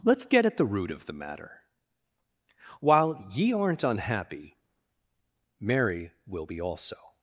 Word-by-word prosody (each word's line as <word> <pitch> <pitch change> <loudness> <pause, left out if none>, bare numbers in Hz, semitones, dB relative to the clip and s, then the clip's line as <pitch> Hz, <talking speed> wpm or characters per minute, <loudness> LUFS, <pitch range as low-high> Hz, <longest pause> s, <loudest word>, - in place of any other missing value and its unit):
Let's 250 +1 +4
get 245 -3 +6
at 215 - -2
the - - +4
root 100 -7 -3
of 80 -3 -10
the - - -10
matter. 75 0 -13 1.2
While 155 -5 +4
ye 200 - +1
aren't 195 -7 0
unhappy, 115 -8 -3 1.0
Mary 100 -8 0
will 80 - -9
be 85 - -10
also. 90 -2 -7
125 Hz, 135 wpm, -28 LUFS, -, 1.2 s, get